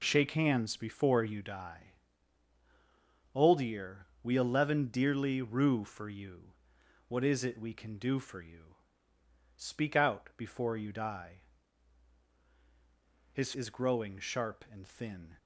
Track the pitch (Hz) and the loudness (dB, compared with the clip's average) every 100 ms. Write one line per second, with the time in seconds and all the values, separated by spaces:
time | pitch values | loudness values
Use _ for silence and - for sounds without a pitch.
0 | - 147 143 156 156 127 110 - 110 - | 4 4 4 2 2 2 0 -6 -10 2
1 | 143 123 110 104 98 95 90 82 - _ | 4 4 2 -6 -8 -10 -12 -14 -20 _
2 | _ _ _ _ _ _ _ _ _ _ | _ _ _ _ _ _ _ _ _ _
3 | _ _ _ 131 156 175 120 107 92 98 | _ _ _ 6 6 6 2 -4 -10 -14
4 | - _ 117 127 123 131 143 151 131 117 | -20 _ 0 2 4 4 2 2 0 0
5 | 139 139 139 131 117 120 143 120 101 - | 2 2 0 -2 -2 2 4 2 -2 -10
6 | 107 101 98 87 90 _ _ _ _ _ | -10 -10 -12 -14 -20 _ _ _ _ _
7 | _ 123 135 135 123 117 113 107 110 104 | _ 0 2 2 -2 -4 -10 -10 -12 -4
8 | 123 135 - 92 82 82 80 85 _ _ | -2 -2 -4 -14 -16 -20 -20 -20 _ _
9 | _ _ _ _ _ _ - - 151 147 | _ _ _ _ _ _ -14 -2 2 4
10 | 147 101 - - 113 - 120 113 107 104 | 4 2 -10 -12 -10 -2 -2 -2 -4 -4
11 | 110 98 85 90 - _ _ _ _ _ | -6 -6 -12 -18 -20 _ _ _ _ _
12 | _ _ _ _ _ _ _ _ _ _ | _ _ _ _ _ _ _ _ _ _
13 | _ _ _ - 131 143 113 - 127 123 | _ _ _ -4 -4 -4 -8 -2 0 2
14 | 104 95 - 127 113 - - 104 92 - | -2 -8 -6 -2 -4 -6 -16 -18 -18 -12
15 | 117 92 82 82 | -10 -10 -14 -20